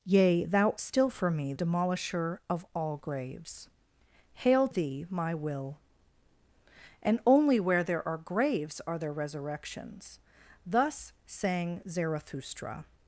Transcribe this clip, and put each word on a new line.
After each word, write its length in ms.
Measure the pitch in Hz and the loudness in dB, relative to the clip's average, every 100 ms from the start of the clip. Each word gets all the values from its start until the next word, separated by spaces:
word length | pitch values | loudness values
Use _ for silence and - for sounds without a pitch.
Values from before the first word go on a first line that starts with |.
Yea, 420 | - 196 185 170 | 6 6 8 4
thou 300 | 165 202 214 - | 2 2 2 0
still 300 | - 262 262 | -2 2 2
for 200 | - 180 | 2 0
me 240 | 160 139 | 0 -4
demolisher 840 | 139 170 175 180 180 - 175 165 175 - | -2 0 0 0 -2 -2 -4 -4 -6 -6
of 140 | 175 - | -6 -4
all 220 | 170 160 147 | -6 -4 -6
graves: 720 | - 139 127 170 165 - - _ _ _ _ _ _ | -6 -6 -6 -10 -14 -18 -20 _ _ _ _ _ _
Hail 340 | - 247 262 262 | 0 4 4 4
thee, 380 | 233 151 135 170 | 0 -2 -4 -6
my 240 | 180 165 | -4 -2
Will! 460 | 165 151 143 135 147 _ _ _ _ _ _ _ _ _ - - _ | -2 -4 -4 -8 -12 _ _ _ _ _ _ _ _ _ -20 -20 _
And 180 | - 226 - | 0 2 6
only 340 | 269 294 240 | 6 6 4
where 240 | 180 180 | 4 2
there 240 | 175 170 - | 2 -2 -2
are 100 | 160 | -6
graves 640 | 160 185 202 190 151 - - | -2 0 2 0 -4 -8 -6
are 100 | 170 | -4
there 140 | 156 | -4
resurrections. 1080 | 147 147 151 143 147 - - - - - - _ _ - - 175 | -4 -6 -4 -6 -8 -8 -12 -12 -14 -18 -20 _ _ -20 -18 0
Thus 460 | 220 294 - - _ - | 2 2 -2 -16 _ -20
sang 560 | - 196 180 170 175 190 | -4 -2 0 -4 -6 -6
Zarathustra. 960 | 170 160 156 - 139 - - - 151 - _ | -4 -2 -4 -6 -10 -10 -10 -10 -10 -14 _